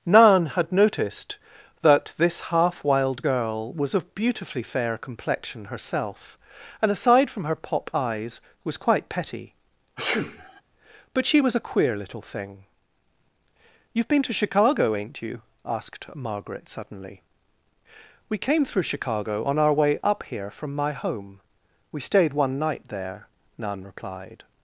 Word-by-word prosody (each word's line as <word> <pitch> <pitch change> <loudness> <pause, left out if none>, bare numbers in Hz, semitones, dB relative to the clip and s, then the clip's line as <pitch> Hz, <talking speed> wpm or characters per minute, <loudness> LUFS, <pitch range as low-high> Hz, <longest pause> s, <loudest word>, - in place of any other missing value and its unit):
Nan 195 -2 +9
had 175 -1 0
noticed 190 - +2 0.5
that 145 -2 +6
this 170 +1 +2
half 170 +1 +1
wild 135 -2 +2
girl 115 -3 -1
was 145 -1 -2
of 180 -2 -1
beautifully 215 - -2
fair 115 -2 -2
complexion 120 -1 -6
herself, - - -6 0.4
and 215 - +4
aside 245 +6 +6
from 195 -7 -7
her 160 +1 0
pop - - -4
eyes 115 -2 -2 0.2
was - - -3
quite - - +2
petty. - - -7 1.6
But 260 - +1
she 300 - +7
was 260 -4 +3
a 240 - -2
queer 120 - +2
little 100 -2 -9
thing. 100 -1 -10 1.3
"You've 230 0 0
been 290 -2 +4
to 240 - -3
Chicago, 210 - +3
ain't 105 0 -7
you?" - - -8 0.2
asked - - -7
Margaret 110 -8 -8
suddenly. 95 -1 -11 1.1
"We 215 - -2
came 290 +6 +2
through 190 -7 -1
Chicago 110 -8 -3
on 140 +1 0
our 150 0 +5
way 145 0 +3
up 205 0 +1
here 100 0 -7
from 140 +4 -8
my 145 0 0
home. 100 -8 -6 0.5
We 150 - -5
stayed 165 0 +4
one 140 -2 +1
night 155 0 -3
there," 95 0 -8 0.3
Nan 100 -4 -6
replied. 95 -1 -12
145 Hz, 140 wpm, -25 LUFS, -, 1.6 s, Nan